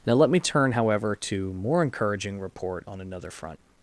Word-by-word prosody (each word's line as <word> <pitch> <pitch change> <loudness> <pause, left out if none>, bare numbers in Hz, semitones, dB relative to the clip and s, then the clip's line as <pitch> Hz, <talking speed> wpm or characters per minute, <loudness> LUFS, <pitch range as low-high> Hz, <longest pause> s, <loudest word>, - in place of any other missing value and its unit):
Now 115 - +3
let 155 +6 +7
me 180 - +5
turn, 150 -5 +3
however, 110 -3 +1
to 95 -2 -4
more 165 - +2
encouraging 105 -7 -3
report 90 -2 -8
on 100 -1 -13
another 95 -1 -12
front. - - -14
105 Hz, 190 wpm, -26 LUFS, 95-125 Hz, -, let